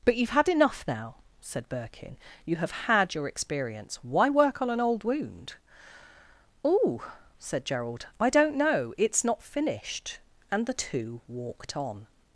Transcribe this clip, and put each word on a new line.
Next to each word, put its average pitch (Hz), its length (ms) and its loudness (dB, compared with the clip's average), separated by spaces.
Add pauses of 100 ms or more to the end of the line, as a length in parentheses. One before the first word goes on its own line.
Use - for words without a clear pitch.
"But 240 120 6
you've 240 220 2
had 302 120 6
enough 302 380 4
now?" 113 300 -6 (240)
said - 280 -8
Birkin. - 480 -10 (260)
"You 165 120 -2
have 175 160 -2
had 202 420 2
your 143 140 -4
experience. 120 760 -6
Why 170 280 4
work 285 280 4
on 247 120 -2
an 233 100 -2
old 233 220 0
wound?" 220 500 -4 (1120)
"Oh," 285 400 2 (320)
said - 280 -6
Gerald, 120 420 -4 (120)
"I 247 120 4
don't 302 240 6
know. 269 420 0
It's - 260 2
not 233 200 0
finished," - 760 -6 (340)
And 214 140 0
the 254 80 -4
two 117 540 -6
walked 120 500 -10
on. 110 300 -8 (280)